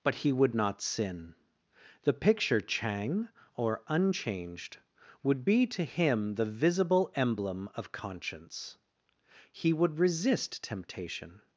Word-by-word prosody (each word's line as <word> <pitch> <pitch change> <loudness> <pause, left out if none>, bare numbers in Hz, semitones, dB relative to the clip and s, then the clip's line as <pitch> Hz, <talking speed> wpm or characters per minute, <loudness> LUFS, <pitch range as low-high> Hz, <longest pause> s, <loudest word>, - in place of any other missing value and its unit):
But - - +2
he 145 - +1
would 130 -2 +4
not 100 -2 0
sin. 90 -6 -3 0.7
The - - +4
picture, 210 - +4
chang 115 - -2 0.3
or 115 -2 -1
unchanged, 115 - -1 0.4
would 135 -2 +1
be 240 +5 +5
to 205 -7 -3
him 125 -11 +1
the 115 - +1
visible 175 - +3
emblem 100 -7 -1
of - - -8
conscience. - - -8 0.7
He 165 0 +1
would 160 -1 +2
resist 180 +8 +2
temptation. 90 -1 -8
125 Hz, 120 wpm, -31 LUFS, -, 0.7 s, be